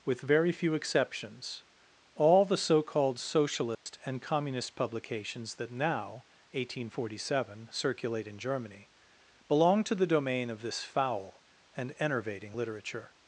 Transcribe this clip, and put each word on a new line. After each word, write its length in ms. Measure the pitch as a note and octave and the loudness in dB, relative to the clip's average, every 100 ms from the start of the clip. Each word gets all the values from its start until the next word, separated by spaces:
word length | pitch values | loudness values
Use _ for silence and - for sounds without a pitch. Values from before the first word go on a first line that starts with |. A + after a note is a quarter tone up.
With 180 | - B2 | 0 -2
very 300 | C3+ D3+ F3 | 4 4 4
few 220 | E3+ E3+ | 2 0
exceptions, 880 | D#3 - D3 C3 - G#2+ A#2 - - _ _ _ _ _ | 0 2 2 2 -4 -10 -12 -12 -12 _ _ _ _ _
all 280 | - D#3 F#3 | 2 6 8
the 140 | F#3+ F#3+ | 6 0
so 240 | - D#3 | 4 4
called 380 | D#3 D#3 C3+ B2 | 4 2 2 0
Socialist 800 | - D#3+ D3 - A#2+ A2+ - - | 0 2 2 0 -2 -4 -8 -10
and 160 | - C3 | -8 -8
Communist 560 | - D3+ C#3+ B2+ - | -2 -2 0 -4 -6
publications 800 | - A#2+ A2+ - A2+ G#2 B2 A#2 | -4 -4 -4 -6 -8 -6 -10 -10
that 160 | - A#2 | -8 -8
now 540 | B2 D#3 C3 G2+ A2+ - _ _ | -2 -2 -2 -6 -14 -18 _ _
(eighteen 360 | C#3+ B2 C3 A2+ | -6 -6 -6 -6
forty 360 | - A2+ G#2+ | -4 -6 -6
seven) 420 | - C#3 A#2 G#2 A2+ | -2 -2 -2 -10 -10
circulate 580 | - C#3 B2+ B2 A2+ G#2 | -4 -2 -2 -4 -4 -6
in 120 | G#2 | -8
Germany 500 | A#2+ C3+ A2 G2 - _ _ _ _ _ _ | -4 -4 -6 -14 -20 _ _ _ _ _ _
belong 360 | D3+ E3+ G#3 | 6 6 6
to 120 | G#3 | 2
the 120 | G3 F3+ | 2 4
domain 420 | D#3+ C3+ B2+ A#2+ | 4 2 -2 -2
of 140 | G#2+ | -4
this 180 | A2+ - | -6 -6
foul 600 | - C#3 C3 G#2+ F#2+ - _ _ _ - | -2 0 0 -2 -6 -16 _ _ _ -8
and 160 | B2+ - | -8 -2
enervating 580 | D3+ C3 G#2+ G2 G#2 | 0 0 -2 -8 -8
literature. 560 | A#2 A2+ G#2+ - A#2 A#2 _ | -6 -6 -6 -8 -10 -12 _